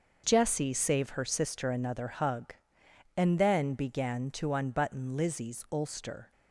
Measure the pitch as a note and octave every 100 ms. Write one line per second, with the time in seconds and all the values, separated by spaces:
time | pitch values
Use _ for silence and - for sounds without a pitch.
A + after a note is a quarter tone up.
0 | _ _ - A3+ A#3 - C#3 B2+ - C#3
1 | C#3 - B2+ - D3+ - C3 B2 B2 A#2+
2 | A#2+ - D3 A#2+ A#2+ - _ _ - -
3 | _ - F3+ F3 G3 F#3 C#3+ C3 C3+ C3+
4 | B2+ A#2+ C3 - D3+ C#3 C3+ B2 D3 C3+
5 | C3 C3 E3+ D3+ A#2 A#2+ - D3+ D3+ -
6 | - G#2 - _ _